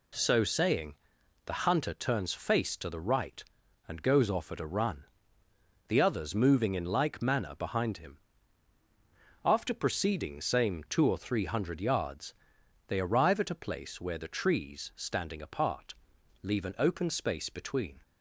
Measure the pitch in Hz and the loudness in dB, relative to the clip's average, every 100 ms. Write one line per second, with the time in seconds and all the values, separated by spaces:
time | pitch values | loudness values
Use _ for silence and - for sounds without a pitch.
0 | _ - - 120 104 - 180 92 76 - | _ -2 4 4 4 2 2 0 -2 -12
1 | _ _ _ _ - - - 175 - 80 | _ _ _ _ -8 0 2 2 0 -4
2 | - 113 90 - - 208 - - 87 82 | 0 0 -2 -6 0 2 2 -6 -6 -4
3 | 92 131 78 - - _ _ _ - 80 | 0 0 -2 -12 -20 _ _ _ -10 -2
4 | 127 143 104 92 - 80 80 95 113 73 | 4 4 4 0 -2 -8 -4 0 0 -2
5 | - _ _ _ _ _ _ _ _ 113 | -14 _ _ _ _ _ _ _ _ 4
6 | 185 107 76 104 127 135 110 95 87 107 | 4 0 -2 2 4 6 4 0 0 0
7 | 151 - 120 139 80 71 - 117 117 95 | 0 -2 0 0 -2 -6 -4 -2 -2 -4
8 | 76 69 _ _ _ _ _ _ _ _ | -10 -18 _ _ _ _ _ _ _ _
9 | _ _ - _ - 220 - 226 135 - | _ _ -20 _ 2 2 2 0 0 2
10 | 202 185 85 71 - 123 113 85 - - | 0 0 -4 -6 0 2 2 -2 -2 4
11 | 139 92 - 120 90 113 87 82 107 127 | 4 4 0 -2 0 -2 -2 -4 0 0
12 | 71 69 - _ _ _ _ _ _ 98 | -2 -8 -16 _ _ _ _ _ _ -2
13 | 92 117 156 202 - 170 - 71 71 - | 2 4 4 2 -2 -4 -6 -6 -8 -8
14 | 90 82 80 - 185 139 69 71 - - | -6 -6 -6 -2 0 0 -2 -12 -14 -10
15 | - 98 82 78 76 - 147 71 - - | -4 -4 -4 -8 -8 -2 -2 -2 -12 -20
16 | _ _ _ _ 95 104 90 - 151 - | _ _ _ _ -2 0 -2 0 0 2
17 | 175 - - 80 - 87 - 135 90 - | -2 -2 -2 -4 -6 -8 -4 -4 -4 -10
18 | _ _ | _ _